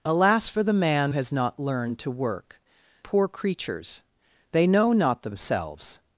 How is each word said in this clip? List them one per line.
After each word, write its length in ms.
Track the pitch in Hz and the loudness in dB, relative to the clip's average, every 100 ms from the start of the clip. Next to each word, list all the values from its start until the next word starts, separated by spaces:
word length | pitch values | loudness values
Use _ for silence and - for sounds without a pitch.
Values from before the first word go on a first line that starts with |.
Alas 460 | 160 165 190 220 - | 0 4 4 4 0
for 140 | 214 | -2
the 100 | 208 | 2
man 400 | 208 165 147 143 | 2 2 2 0
has 200 | 139 131 | -2 -2
not 300 | 139 120 - | -2 -2 -2
learned 400 | 139 127 120 117 | -4 -2 -4 -4
to 100 | 139 | -6
work! 500 | 127 123 92 _ - _ _ _ _ | -4 -4 -4 _ -20 _ _ _ _
Poor 240 | - 202 196 | -2 0 0
creatures. 760 | - 202 180 - 85 80 - _ _ _ _ _ | -2 -4 -4 -6 -8 -10 -16 _ _ _ _ _
They 160 | 160 175 | 2 4
know 260 | 196 233 | 4 4
not 300 | 226 151 147 | 4 2 0
themselves. 760 | 110 101 - 104 80 73 - - _ | -6 -10 -4 -4 -4 -12 -16 -18 _